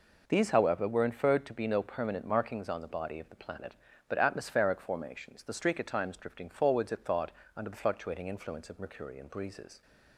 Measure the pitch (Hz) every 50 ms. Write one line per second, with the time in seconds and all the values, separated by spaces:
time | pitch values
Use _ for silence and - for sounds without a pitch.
0 | _ _ _ _ _ _ 151 196 220 - - 113 104 82 85 - 104 101 117 117
1 | 117 120 117 - - 139 139 143 139 - 113 120 113 110 107 101 98 - - -
2 | 120 110 98 87 - - 104 113 117 - 120 107 92 95 87 82 82 78 - 82
3 | 80 - 76 78 78 - - _ - - 87 - - - - _ _ - - _
4 | _ _ - - 107 139 - - - - - 120 107 95 92 - - - 92 82
5 | 78 67 64 - - - - - - - 110 - - 170 165 - 120 - - 107
6 | 95 92 92 - - 90 - - 90 87 - - 151 143 131 120 110 - 113 -
7 | - - 90 87 82 - - - - - _ - 110 107 95 - - 110 101 -
8 | - 98 85 87 87 92 101 101 - - 82 78 - - 90 - 95 92 - -
9 | 80 67 64 65 69 73 - 101 98 98 98 - - - - - _ _ _ _
10 | _ _ _